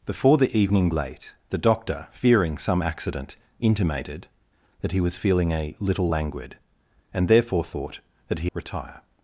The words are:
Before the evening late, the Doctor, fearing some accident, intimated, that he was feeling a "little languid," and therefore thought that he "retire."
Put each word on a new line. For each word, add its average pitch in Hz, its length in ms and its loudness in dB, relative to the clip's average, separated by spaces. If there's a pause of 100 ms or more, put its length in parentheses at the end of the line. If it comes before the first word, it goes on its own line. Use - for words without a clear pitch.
Before 143 320 4
the 135 180 2
evening 98 340 4
late, 71 440 -6 (160)
the 90 80 -2
Doctor, 80 520 0
fearing 95 480 2
some 90 240 0
accident, 71 540 -6 (240)
intimated, 87 640 0 (540)
that - 100 -4
he 92 100 0
was 87 160 0
feeling 90 360 2
a 78 260 -4
"little 92 320 -2
languid," 76 480 -4 (560)
and 92 160 -2
therefore 104 380 4
thought - 340 -10 (280)
that 80 120 -2
he 85 120 -2
"retire." - 480 -10 (240)